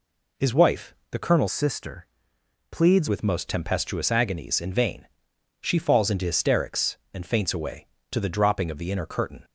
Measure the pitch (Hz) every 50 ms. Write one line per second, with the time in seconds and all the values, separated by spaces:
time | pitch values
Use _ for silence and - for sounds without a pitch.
0 | _ _ _ _ _ _ _ _ 143 127 110 143 170 117 71 - - - _ _
1 | _ _ - 117 - - 170 160 110 95 - - 147 143 - - - 78 69 90
2 | - _ _ _ _ _ _ _ _ _ _ _ _ _ - - 165 175 190 190
3 | 156 131 104 - - 104 90 80 - - - 90 80 - 95 87 - - - 85
4 | 76 - 113 117 123 98 92 82 64 57 - - 85 92 92 120 120 98 - -
5 | - _ _ _ _ _ _ _ _ _ _ _ - - - 170 - - 135 113
6 | 101 101 104 90 92 85 - - - 143 127 90 69 - - - - - - _
7 | _ _ - 95 90 - - 110 101 - - 82 76 69 - - - _ _ _
8 | _ _ - 120 98 95 87 104 104 101 104 - 92 82 76 73 85 87 98 95
9 | 82 - - - 107 - - - - _